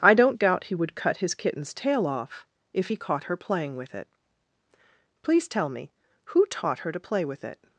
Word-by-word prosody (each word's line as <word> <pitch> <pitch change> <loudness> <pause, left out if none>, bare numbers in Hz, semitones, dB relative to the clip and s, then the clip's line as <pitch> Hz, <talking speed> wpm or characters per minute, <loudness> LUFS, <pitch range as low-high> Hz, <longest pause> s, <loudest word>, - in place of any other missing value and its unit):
I 200 - +12
don't 245 +1 +6
doubt 190 -3 +4
he 195 - -3
would 165 -2 -2
cut - - 0
his 185 -3 -1
kitten's 145 +1 -4
tail 270 -7 +1
off, 135 -2 -6 0.3
if 190 0 -1
he 220 - -1
caught 150 -7 -3
her 175 - -2
playing 175 -7 -3
with 130 +2 -10
it. - - -10 1.1
Please 330 +1 +3
tell - - -1
me, - - -10 0.3
who 395 -2 +5
taught - - -3
her 165 - -4
to 175 - -6
play 190 -1 -2
with 140 -1 -8
it? - - -10
185 Hz, 210 wpm, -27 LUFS, 155-240 Hz, 1.1 s, I